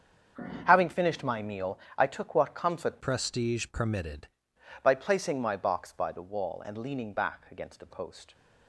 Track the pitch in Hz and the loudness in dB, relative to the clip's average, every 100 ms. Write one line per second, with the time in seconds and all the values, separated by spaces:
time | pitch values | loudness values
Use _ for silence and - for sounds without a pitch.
0 | _ _ _ - - - - 180 175 - | _ _ _ -16 -12 -4 6 8 8 2
1 | 175 - 135 113 104 98 92 98 - - | 2 2 -2 -2 -4 -4 -4 -4 -12 2
2 | 135 - 190 156 139 - 175 170 120 - | 2 2 0 2 2 2 -2 0 -4 -4
3 | - 127 - 123 117 117 - - 113 101 | -4 -2 -2 -2 0 0 -4 -2 0 0
4 | 80 73 - _ _ _ - - 135 135 | -4 -10 -14 _ _ _ -20 2 4 4
5 | - 190 185 139 117 101 101 90 - - | 2 0 2 -2 -2 0 0 0 -4 -4
6 | 85 80 90 104 90 - - 107 127 135 | -4 -4 -8 -4 -4 -6 -10 -8 -6 -6
7 | 110 101 95 - - 92 80 - - - | -6 -2 -2 -4 -16 -12 -12 -12 -16 -10
8 | 82 - - _ _ _ | -10 -10 -20 _ _ _